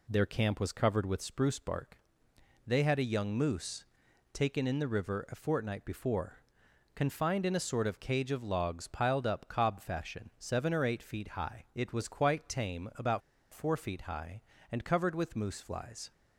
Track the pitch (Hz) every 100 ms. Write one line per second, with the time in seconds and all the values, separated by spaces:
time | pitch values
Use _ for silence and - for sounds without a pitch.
0 | - 104 101 - 110 98 98 - 113 104
1 | 95 95 - - 135 - - 87 - -
2 | _ _ _ - - _ - 127 147 143
3 | 127 107 104 107 151 98 - - - _
4 | _ _ _ - 139 - 131 139 143 107
5 | 98 101 - - - 151 107 98 - 110
6 | 131 104 - - _ _ _ _ _ -
7 | 139 - 156 196 185 185 - 120 107 98
8 | - 131 131 135 113 92 87 85 - -
9 | 123 135 120 98 - - 113 98 - 82
10 | 76 - 107 _ - 127 156 165 127 117
11 | - 107 101 - 82 113 - 120 123 117
12 | - - 143 160 - - 104 87 90 -
13 | 120 110 _ _ _ - 156 160 - 92
14 | - 78 82 101 _ - - 120 - 175
15 | 180 160 165 110 101 - - 87 90 113
16 | - _ _